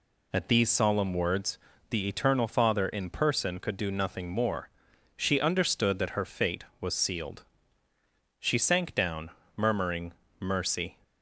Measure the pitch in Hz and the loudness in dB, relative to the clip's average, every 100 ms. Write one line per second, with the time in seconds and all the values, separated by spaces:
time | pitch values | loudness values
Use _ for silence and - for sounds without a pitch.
0 | _ _ _ 95 - 117 113 - 107 104 | _ _ _ -4 4 4 4 4 4 4
1 | 98 87 87 98 101 - - _ _ 113 | 0 0 2 0 -2 -10 -20 _ _ -2
2 | 98 - 139 135 113 - 117 104 95 104 | -2 0 2 2 2 4 4 4 0 -2
3 | 92 - 151 139 95 90 - 101 104 98 | -6 0 0 0 -4 -4 -6 -2 -2 0
4 | 95 - 87 98 117 80 - _ _ _ | -2 -4 -4 -2 0 -2 -8 _ _ _
5 | _ - - 139 156 185 175 - 101 95 | _ -6 0 2 2 2 0 2 0 2
6 | 92 - 95 - 98 90 - _ 92 - | -2 -2 -6 -2 -2 -2 -12 _ -6 -2
7 | - 87 73 - - _ _ _ _ _ | -4 -4 -6 -10 -20 _ _ _ _ _
8 | _ _ _ _ - 120 - 180 175 - | _ _ _ _ -2 0 2 0 0 -2
9 | 90 80 80 - _ - 110 107 90 85 | -2 -4 -8 -16 _ 0 2 2 0 -2
10 | 85 - _ _ 95 95 87 - - - | -6 -12 _ _ -2 -2 -2 -4 -6 -10
11 | _ _ | _ _